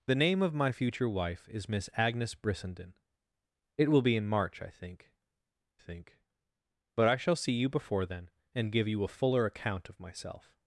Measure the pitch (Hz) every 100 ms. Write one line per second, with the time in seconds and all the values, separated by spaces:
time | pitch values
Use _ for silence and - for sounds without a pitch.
0 | - 131 160 190 190 151 139 123 123 -
1 | 120 98 85 87 - 110 95 104 - -
2 | 113 117 113 - 107 95 92 90 90 -
3 | _ _ _ _ _ _ _ - 151 147
4 | 123 113 104 107 90 - 92 - 90 90
5 | - _ _ _ _ _ _ _ - 87
6 | 85 _ _ _ _ _ _ _ _ -
7 | 113 127 - 170 - 120 131 143 - 101
8 | 92 90 87 _ _ 127 110 113 110 107
9 | 95 - 131 127 107 - 113 95 - -
10 | 92 - - - _ _